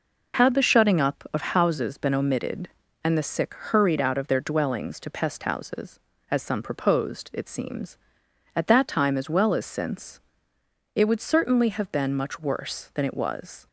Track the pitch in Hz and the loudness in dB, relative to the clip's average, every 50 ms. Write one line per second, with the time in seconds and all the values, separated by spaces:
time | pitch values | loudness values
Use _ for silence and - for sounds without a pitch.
0 | _ _ _ _ _ _ - - 247 262 247 277 262 - - 240 220 208 190 160 | _ _ _ _ _ _ 2 4 4 6 6 4 2 6 6 6 6 6 4 4
1 | 139 139 - _ - - - 151 - - - 185 175 170 160 156 123 104 - - | 4 2 0 _ -12 -6 -6 -4 -4 0 2 4 4 4 2 0 -4 -4 -4 -2
2 | - 139 139 135 139 139 135 123 - - - - 180 - _ _ _ _ _ _ | -2 0 0 2 2 0 0 -2 -2 -4 -6 -6 -8 -12 _ _ _ _ _ _
3 | - 165 165 156 151 - - - 143 - - - - - - 214 208 185 160 - | 0 0 2 2 0 -2 -2 -4 -4 -4 -6 -14 -4 2 2 4 4 4 2 2
4 | 135 131 131 135 139 - 135 131 139 - 151 156 147 135 127 104 73 82 - - | 2 0 0 -2 0 2 0 0 0 0 0 2 2 2 0 -2 -4 -6 -8 -8
5 | - 147 - - 160 151 - - - - 78 - - - - - - - - _ | -10 -10 -6 -4 -4 -4 -4 -4 -4 -4 -4 -4 -6 -10 -10 -10 -10 -12 -14 _
6 | _ _ _ _ _ _ 143 139 - - 135 101 - - - - - 208 165 131 | _ _ _ _ _ _ -2 -2 0 -2 -4 -4 -2 -6 -10 0 2 2 2 2
7 | - - - - - - - - - - - - - - - - - - - _ | 0 -2 -6 -10 -12 -8 -8 -8 -8 -6 -8 -8 -8 -6 -8 -8 -10 -10 -14 _
8 | _ _ _ _ _ _ _ _ _ _ _ 170 165 - 226 254 269 - - 165 | _ _ _ _ _ _ _ _ _ _ _ -4 4 4 4 4 4 0 0 0
9 | 143 139 139 135 135 - 156 180 208 220 175 117 - - - - 87 - - - | 2 2 0 -2 -2 0 0 2 2 2 0 0 -2 -4 -6 -6 -4 -4 -6 -8
10 | - - - - _ _ _ _ _ _ _ _ _ _ _ _ _ _ _ - | -10 -20 -20 -20 _ _ _ _ _ _ _ _ _ _ _ _ _ _ _ 0
11 | 214 208 226 220 - - - 320 - - 254 240 240 226 196 - 202 - - 143 | 2 2 2 -2 0 2 2 2 4 4 2 2 2 2 0 -2 -4 -2 -2 -2
12 | 139 135 139 135 135 - - - 156 143 127 - - - - - - - _ - | 0 0 0 -2 -2 -4 -6 -6 -4 -4 -4 -4 -4 -8 -10 -12 -12 -8 _ -2
13 | 139 131 - - 113 69 55 52 - - - - - _ | -2 -2 -2 -2 -2 -2 -4 -6 -10 -14 -20 -20 -20 _